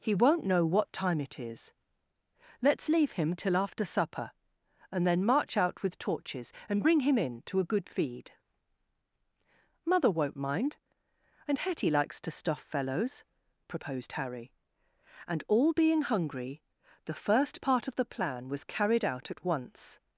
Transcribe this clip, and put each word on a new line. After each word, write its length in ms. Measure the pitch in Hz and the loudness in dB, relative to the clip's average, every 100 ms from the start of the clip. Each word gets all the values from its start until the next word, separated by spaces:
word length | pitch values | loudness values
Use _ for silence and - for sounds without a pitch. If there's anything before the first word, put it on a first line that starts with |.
"He 140 | - | 0
won't 280 | 190 247 339 | 4 4 4
know 220 | 190 180 | 2 2
what 300 | 165 185 - | 4 2 0
time 260 | - 185 160 | -4 -2 -2
it 220 | 139 - | -4 -8
is; 320 | 117 113 - _ _ _ _ _ _ _ - - | -10 -10 -16 _ _ _ _ _ _ _ -20 0
let's 260 | 262 - - | 0 2 2
leave 320 | 330 294 - | 2 2 2
him 160 | 156 | 0
till 220 | 175 202 180 | 0 0 0
after 260 | 196 - | 0 -4
supper, 480 | 196 - 160 - 117 _ _ _ _ _ - | -2 0 -2 -4 -10 _ _ _ _ _ -8
and 120 | 185 | 0
then 200 | 180 175 | 2 2
march 320 | 202 277 - 214 | 4 2 2 0
out 260 | 180 - | 0 0
with 160 | 190 - | -6 -4
torches 540 | - 170 - 131 120 - - | -4 -4 -6 -10 -12 -16 -4
and 160 | 202 | 0
bring 220 | 285 330 | 4 4
him 140 | 254 254 | 4 2
in 260 | 139 120 | 0 -4
to 180 | - 190 | -2 -2
a 100 | 175 | 0
good 180 | 208 185 | -2 -2
feed. 440 | - 143 123 - _ _ _ _ _ _ _ _ _ _ _ _ _ _ _ - | -4 -4 -4 -14 _ _ _ _ _ _ _ _ _ _ _ _ _ _ _ 0
Mother 240 | 359 254 | 2 4
won't 260 | 165 143 139 | 2 -2 -2
mind, 420 | 139 143 277 - _ _ _ _ _ _ - | -2 0 -2 -4 _ _ _ _ _ _ -4
and 140 | 185 | -2
Hetty 320 | 370 349 175 | -2 0 2
likes 280 | 147 143 - | 2 0 -4
to 100 | - | -8
stuff 320 | - - 147 | -4 -4 -4
fellows," 580 | - 147 135 135 247 - _ _ _ _ _ | -4 -4 -2 -2 -4 -6 _ _ _ _ _
proposed 460 | 160 - 131 - | -10 -6 -8 -6
Harry, 380 | - 131 123 117 _ _ _ _ _ _ - - | -6 -6 -8 -12 _ _ _ _ _ _ -20 -6
and 160 | 165 - | -6 2
all 260 | 214 302 | 4 4
being 300 | 320 320 320 | 4 4 4
hungry, 580 | 269 214 156 139 123 143 _ _ _ _ | 2 0 0 -4 -8 -10 _ _ _ _
the 100 | - | -10
first 480 | 156 - 233 285 - | -6 2 2 2 -2
part 240 | - 254 - | 0 0 0
of 80 | |
the 120 | - 233 | -4 -4
plan 420 | - 151 127 127 | -2 -4 -4 -4
was 160 | 139 | -6
carried 400 | - - 208 233 | -6 -2 0 2
out 260 | 190 127 - | 0 -4 -10
at 140 | - | -6
once. 560 | 180 147 123 - - - _ | -2 -2 -4 -12 -12 -12 _